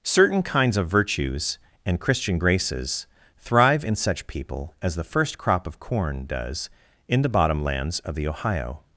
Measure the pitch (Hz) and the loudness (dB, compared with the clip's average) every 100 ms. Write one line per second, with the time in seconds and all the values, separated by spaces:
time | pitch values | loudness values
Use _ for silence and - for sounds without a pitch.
0 | - - 196 196 180 143 127 104 85 101 | 2 6 6 4 0 2 4 2 2 2
1 | 104 - 67 69 - - _ _ - 87 | 2 -2 -2 -2 -6 -8 _ _ -2 0
2 | - 127 - 87 90 92 - 64 64 - | 0 -2 0 0 2 2 0 -6 -6 -8
3 | - _ _ _ - 120 127 147 127 104 | -12 _ _ _ 0 4 6 4 -2 -2
4 | - 82 - - 67 67 71 _ 92 85 | 0 -2 -6 -10 -8 -8 -8 _ -4 -4
5 | 80 156 151 - - 92 85 - - 120 | -2 -2 -2 -4 0 0 -2 -12 -4 -2
6 | 80 67 67 67 60 - - _ _ _ | -2 -4 -6 -6 -6 -8 -12 _ _ _
7 | - 123 139 104 80 76 73 67 71 85 | -2 0 2 2 2 2 0 -2 -4 -4
8 | - 78 76 76 117 87 60 65 _ | -6 -4 -4 -4 -4 -4 -4 -10 _